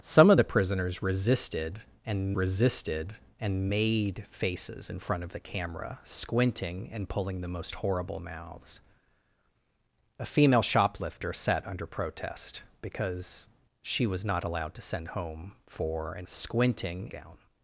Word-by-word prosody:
Some 160 +6 +10
of 200 - +9
the - - +7
prisoners 90 -1 0
resisted 95 -2 +2 0.2
and 100 -2 -2
resisted 95 -2 +1 0.2
and 95 -2 -2
"made 105 -1 0
faces" 90 -1 +1
in - - -8
front 90 0 -3
of 85 - -12
the - - -9
camera, 85 -4 -7
squinting 115 -5 +1
and 100 -4 -7
pulling 95 -1 -4
the 90 - -7
most 90 -2 -6
horrible 90 -2 -3
mouths. 85 0 -7 1.4
A - - -6
female 135 -6 +6
shoplifter - - +1
sat - - +1
under - - -7
protest, - - -5 0.2
because 90 -2 -2 0.3
she 120 - +3
was 95 -1 -2
not 100 -4 -1
allowed 85 -2 -4
to - - -12
send 80 - 0
home 85 +3 -8
for 80 0 -5
an 90 0 -12
squinting 95 -3 +1
gown. - - -15
95 Hz, 135 wpm, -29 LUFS, 85-105 Hz, 1.4 s, Some